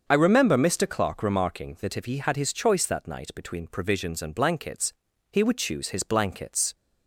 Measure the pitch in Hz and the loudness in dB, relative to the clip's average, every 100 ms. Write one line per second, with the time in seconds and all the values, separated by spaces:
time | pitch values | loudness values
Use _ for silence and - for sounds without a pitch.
0 | _ 147 170 240 254 131 160 - 196 - | _ 4 6 6 6 6 4 2 -2 0
1 | 80 - 104 98 90 - 69 - 98 110 | -2 0 0 0 0 -4 -12 -8 -8 -6
2 | 117 135 147 139 139 - 233 196 - 78 | -6 -4 -2 -2 -4 0 2 2 0 -4
3 | - 67 71 - - 87 82 - 90 98 | -6 -10 -10 -14 -10 -10 -8 -6 -2 0
4 | 90 82 78 78 143 170 - - - _ | -2 -6 -8 -2 -2 -2 -8 -6 -6 _
5 | _ _ _ 202 220 233 - 73 - 95 | _ _ _ 0 2 0 -4 -6 -6 -6
6 | - 110 101 - - - - - _ _ | 0 0 0 -6 -8 -4 -4 -6 _ _